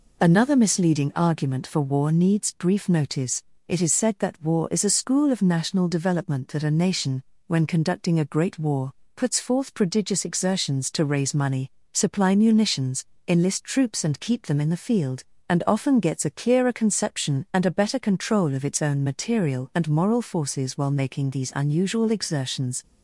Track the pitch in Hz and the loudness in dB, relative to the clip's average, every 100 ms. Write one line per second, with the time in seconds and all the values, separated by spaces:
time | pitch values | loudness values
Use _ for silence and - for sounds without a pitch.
0 | _ _ 175 180 262 277 208 - 170 147 | _ _ 4 6 6 4 4 2 2 2
1 | 143 - 170 160 139 131 - 160 139 143 | 0 0 0 0 -2 -4 -4 -4 0 0
2 | 147 165 180 202 - - 175 202 - 170 | 2 2 2 2 -2 -4 0 0 0 0
3 | 139 143 127 - - - - 175 170 - | 0 -4 -4 -6 -10 -20 -6 -2 0 2
4 | 226 214 185 - 151 165 160 170 202 - | 0 0 -4 -4 -2 0 0 -2 0 -2
5 | - 269 294 254 185 170 160 190 180 170 | 0 2 2 2 2 2 0 0 0 0
6 | 180 175 - 139 - 151 151 156 180 180 | 0 -2 -2 -6 -4 -4 0 2 0 0
7 | 139 131 - - _ 165 156 170 160 - | -4 -6 -8 -20 _ 0 2 2 0 -2
8 | 185 165 147 151 185 - 151 139 131 - | 0 0 0 0 -2 -2 -2 -2 -4 -10
9 | - - 254 - - 254 269 - 185 214 | -20 -6 -2 -2 -2 -2 -2 -2 0 0
10 | 190 196 175 - 185 190 - 135 131 - | -2 -4 -4 -2 -2 -2 -2 -2 -2 -2
11 | 143 143 135 147 139 131 135 - _ - | 0 0 0 0 0 -2 -6 -12 _ -2
12 | 202 - 190 196 226 220 214 - 131 127 | -2 2 2 4 4 4 2 0 -2 -4
13 | - - - 175 180 - - - 247 - | -10 -12 0 2 2 -2 -4 0 0 0
14 | 160 143 - 233 - 147 151 170 - 220 | -4 -4 -2 -4 0 0 0 -2 0 0
15 | 135 131 - - - 175 - 214 294 254 | 0 -4 -12 -20 -2 0 2 0 2 2
16 | 170 - 151 - 233 254 254 - 220 - | 2 -2 -6 -2 2 2 2 0 0 0
17 | 208 - - 139 - 185 185 170 208 262 | -4 -4 -2 -2 0 0 2 0 0 0
18 | - 185 - 214 160 135 139 - 151 139 | 0 -2 0 0 2 0 -4 -2 0 0
19 | 139 135 - 233 160 127 131 170 156 151 | 0 -2 -2 0 0 -2 -4 -2 0 2
20 | 190 240 - 180 143 143 131 - 139 143 | 2 0 -2 -4 -4 -4 -6 -2 -2 0
21 | 135 - 135 135 131 - 147 156 190 226 | -2 -2 -4 -2 -6 -2 -2 0 0 0
22 | 220 220 - 151 127 - 127 127 - _ | 0 -2 -2 -4 -4 -4 -6 -6 -12 _